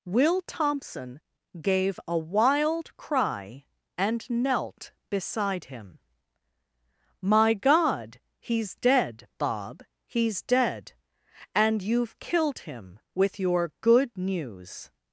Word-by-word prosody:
"Will 285 - +3
Thompson 285 - -4 0.4
gave 190 +1 +1
a 170 0 0
wild 275 - +1
cry 135 - -2 0.3
and 225 +4 0
knelt 250 +3 -2 0.2
beside 195 -1 -2
him. 110 - -14 1.2
"'My 215 +3 +5
God! 290 - +2 0.2
he's 225 -5 -3
dead, 245 - +2
Bob, 105 +4 -4 0.2
he's 230 -5 0
dead! 250 0 0 0.6
and 215 -1 +3
you've 235 +2 -1
killed 315 -5 0
him 100 -5 -13
with 195 +2 +1
your 175 -3 0
good 235 +3 +5
news!' 160 - -6
210 Hz, 100 wpm, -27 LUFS, 170-250 Hz, 1.2 s, My